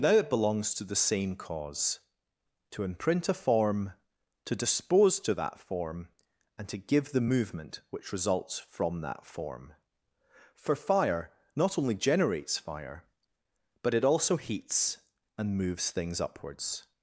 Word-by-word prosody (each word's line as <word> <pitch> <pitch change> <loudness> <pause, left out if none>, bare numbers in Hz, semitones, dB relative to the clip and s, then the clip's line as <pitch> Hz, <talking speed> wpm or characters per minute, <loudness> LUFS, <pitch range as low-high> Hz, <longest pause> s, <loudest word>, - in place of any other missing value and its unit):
Now - - +6
it 220 -2 +5
belongs 105 -1 +2
to 105 - -5
the 100 0 -7
same 95 -1 +3
cause, 75 -5 -2 0.7
to - - -7
imprint 160 - -1
a 190 - +3
form, 105 - +2 0.5
to - - -2
dispose 190 +1 +5
to - - 0
that - - -5
form, 85 -1 -7 0.5
and 105 - -10
to 105 - -5
give 145 +8 +1
the 130 -4 +2
movement 105 - -1
which - - -10
results 95 -1 -1
from 85 0 -4
that 75 -4 -8
form; 65 +1 -10 0.8
for 150 - -1
fire 140 - +1 0.2
not 190 +7 +1
only 120 -5 +1
generates 95 - +2
fire, - - -11 0.7
but 120 - +1
it 115 +3 +3
also 165 +5 +5
heats 110 -9 0 0.4
and 105 -2 -2
moves 90 -2 -1
things 85 -1 -3
upwards. - - -5
105 Hz, 140 wpm, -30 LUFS, 90-140 Hz, 0.8 s, Now